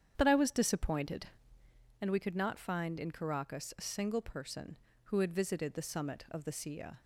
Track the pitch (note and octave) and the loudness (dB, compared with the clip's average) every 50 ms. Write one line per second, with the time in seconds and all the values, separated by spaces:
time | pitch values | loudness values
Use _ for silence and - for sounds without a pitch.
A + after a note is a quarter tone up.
0 | _ _ _ - C#4 C#4+ C#4+ C#4 D4 B3+ - B3 A3 - - F3 - - D#3+ D3 | _ _ _ 4 8 8 8 8 6 4 4 2 4 4 2 2 2 0 0 0
1 | C#3+ - - - - - - - - - - - - - - - - - - _ | -2 -4 -6 -8 -8 -14 -18 -20 -20 -20 -20 -20 -20 -20 -20 -20 -20 -20 -8 _
2 | G#3 G3 F#3+ G3 - - E3+ F#3+ F#3+ A3 - - - - F3+ E3+ E3+ E3 E3 D#3+ | 0 2 2 2 2 0 0 0 0 0 -2 -4 -4 -2 0 0 0 -2 -2 -2
3 | - E3 - - E3+ D#3 D3+ C#3 C#3 - - C#3 - - - - - - - - | -4 -6 -4 -4 -2 0 0 0 -2 -4 -6 -8 -8 -10 -10 -8 -8 -6 -4 -2
4 | G3+ G#3 G#3+ A#3 - - - C#3+ C#3 - - - - - D3 - - - - _ | -2 0 0 -2 -2 -2 -8 -8 -8 -6 -8 -8 -8 -10 -14 -16 -18 -20 -20 _
5 | _ - G#3 G3 F#3+ F3 E3+ F#3+ F#3+ - F#3 E3 D#3+ C#3+ - - D#3 - - E3 | _ 0 2 2 2 2 2 0 0 0 0 -2 -2 -2 -2 -4 -6 -4 -4 -2
6 | D3 C#3+ B2 - - - - D#3+ C#3 D#3 D3 - - D#3 D3 D#3+ - D#2 D#3 - | -2 -2 -4 -8 -10 -8 -8 -6 -6 -6 -6 -6 -6 -6 -8 -8 -10 -12 -12 -16
7 | _ | _